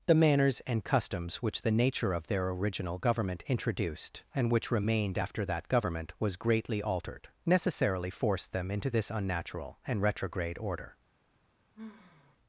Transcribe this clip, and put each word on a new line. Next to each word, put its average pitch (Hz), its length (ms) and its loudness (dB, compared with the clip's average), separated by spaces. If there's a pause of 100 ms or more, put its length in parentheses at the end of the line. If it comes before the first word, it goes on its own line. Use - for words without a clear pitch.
The 165 80 8
manners 143 460 6
and 113 220 -2
customs 87 600 0
which - 180 -2
the 113 100 0
nature 117 400 2
of 87 140 -2
their 95 240 0
original 92 480 -2
government 98 480 0
introduced, 101 800 -2 (100)
and 123 180 0
which 117 200 2
remained 107 480 2
after 92 260 -2
that 87 240 -4
government 85 500 0
was 101 200 -2
greatly 113 440 0
altered, - 460 -6 (160)
necessarily 110 680 2
forced - 440 -2
them 92 180 -2
into 104 180 -2
this 117 200 0
unnatural 87 760 -4
and 117 140 -2
retrograde 92 580 -2
order. - 380 -6 (1500)